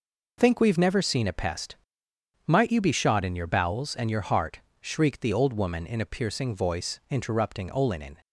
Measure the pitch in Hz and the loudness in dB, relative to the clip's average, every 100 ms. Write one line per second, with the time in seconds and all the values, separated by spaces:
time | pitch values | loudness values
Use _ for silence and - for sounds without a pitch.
0 | _ _ _ _ 240 240 226 170 180 196 | _ _ _ _ 4 6 4 6 4 2
1 | - 127 104 - 85 78 - - _ _ | 0 0 0 -2 -4 -6 -12 -16 _ _
2 | _ _ _ _ - 170 233 233 190 - | _ _ _ _ 2 4 4 2 2 2
3 | 143 107 95 87 85 101 87 110 143 - | 2 2 0 -4 0 0 0 -2 -6 -6
4 | 113 110 98 107 80 - _ _ - - | -4 -4 0 -2 -2 -10 _ _ -10 0
5 | 156 - 120 101 139 107 92 85 85 117 | 0 2 -2 2 0 0 -2 -4 -4 -6
6 | 104 - 113 - 131 98 90 87 - - | -6 -4 -6 -4 -6 -2 -2 -2 -6 -10
7 | _ 135 - 113 104 - 87 131 135 85 | _ -6 -2 -2 -2 -4 -6 -2 -2 -2
8 | 69 73 _ | -10 -18 _